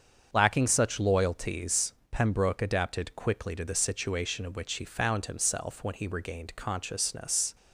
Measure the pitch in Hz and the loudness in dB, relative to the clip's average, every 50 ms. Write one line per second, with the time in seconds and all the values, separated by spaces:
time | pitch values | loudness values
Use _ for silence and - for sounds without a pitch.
0 | _ _ _ - _ _ - 110 104 107 - 139 127 120 - - 117 - - - | _ _ _ -20 _ _ 4 6 6 6 6 4 4 4 4 4 4 2 2 0
1 | 104 101 98 95 95 87 87 - - - 92 87 87 87 - - - - - _ | 4 6 6 6 6 4 0 -2 -4 -4 -4 -4 -4 -2 0 0 0 -2 -4 _
2 | _ _ - - 120 107 95 98 98 92 90 - 113 98 101 92 90 - - 92 | _ _ 0 2 2 2 4 4 2 2 2 0 0 0 2 2 0 0 -2 -6
3 | 87 - - - - 117 104 - - 95 87 76 85 - 92 - - - 98 - | -6 -6 -8 -4 -2 -2 -2 0 -4 -6 -4 -4 -4 -2 0 0 0 0 -2 -2
4 | - 101 92 87 87 - - - 95 87 85 87 82 - - - - - - - | -2 -2 0 0 -2 -2 -4 -6 -6 -6 -6 -8 -6 -6 -6 -8 -8 -8 -4 0
5 | 117 117 110 101 95 - - - - - - - - - - - - 104 92 - | 0 2 0 0 -2 -6 -4 0 0 0 0 0 -6 -8 -8 -4 -6 -6 -4 -4
6 | 107 92 92 87 82 - 87 85 85 - - - - - 95 90 - - 101 98 | -6 -4 -4 -4 -4 -6 -8 -8 -10 -12 -12 -8 -4 -4 -4 -4 -4 -6 -4 -2
7 | - - - - - - - - - - - _ _ _ | -2 -2 -2 -6 -6 -2 0 0 0 -2 -4 _ _ _